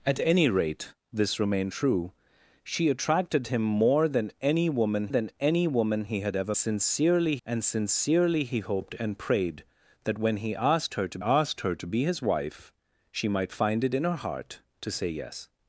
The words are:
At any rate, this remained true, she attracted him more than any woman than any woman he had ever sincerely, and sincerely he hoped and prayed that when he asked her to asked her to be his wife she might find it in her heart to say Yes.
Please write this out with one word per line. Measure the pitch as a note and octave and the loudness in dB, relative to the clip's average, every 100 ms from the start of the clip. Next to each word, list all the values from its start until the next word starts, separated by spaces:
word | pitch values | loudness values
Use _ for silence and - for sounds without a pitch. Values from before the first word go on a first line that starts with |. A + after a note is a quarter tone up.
At | - C3+ | 0 0
any | D#3+ F3+ D3 | 2 4 4
rate, | F#2 D#2+ D#2 - _ _ | 4 2 -4 -12 _ _
this | A2 G2+ - | 0 0 2
remained | G#2 G2 F#2+ | 0 0 -2
true, | - C#3 G2 F2 _ _ _ _ _ | 0 0 0 -2 _ _ _ _ _
she | - - E3 | -10 0 0
attracted | C3 - D#3+ F3+ C#3+ A#2 | 2 2 0 2 -2 0
him | A#2+ | 0
more | A2 G#2 A2+ C#3+ D#3 | 2 4 4 4 2
than | C3 G#2+ _ | 0 -2 _
any | C#3 E3 E3+ | 0 2 2
woman | C3 G#2+ G#2 G#2 | 2 2 0 0
than | B2+ A2 _ | -2 -2 _
any | C#3+ E3+ E3+ | 0 2 2
woman | B2+ A2 G#2+ | 2 2 0
he | G2 G#2 | -2 -4
had | G#2 F#2+ | -2 -2
ever | F#2+ G#2 | -2 -2
sincerely, | A2+ G#2+ - - D#3+ F3 E3+ C#3 - | -2 -2 -2 2 2 4 2 -2 -4
and | A#2 | -4
sincerely | - A2 G#2 - - E3 F3 D#3+ | -2 -2 -2 -2 2 2 2 0
he | C3 A#2+ | -2 -4
hoped | G2 G2 F#2 - | -2 -4 -4 -6
and | A2 G2+ | -6 -6
prayed | - A2+ F2+ D2+ - _ _ _ | 0 0 0 -4 -18 _ _ _
that | - G#2 | -6 0
when | A2 G#2+ | 0 0
he | A2 | -4
asked | F#2+ B2+ D#3+ - | -2 0 0 -2
her | - F#2+ | -4 -4
to | F#2 | -2
asked | G#2 C#3 D3+ - | 2 2 2 -2
her | F#2+ | -2
to | E2 F2 | -2 -2
be | A2+ | -2
his | D3 F3 | -2 -2
wife | A2+ D#2 D2 - - _ _ _ _ | 0 0 -2 -10 -20 _ _ _ _
she | - A2 | -4 -2
might | G2+ F#2+ | 0 -2
find | - G#2+ A2 | 0 0 2
it | B2+ | 0
in | C3 | 0
her | E3+ E3 | -2 -4
heart | G2+ C2+ - - _ _ | -6 -6 -10 -18 _ _
to | A2 | -8
say | - F#2 | -6 -6
Yes. | D#2 B1 - - _ | -6 -10 -14 -18 _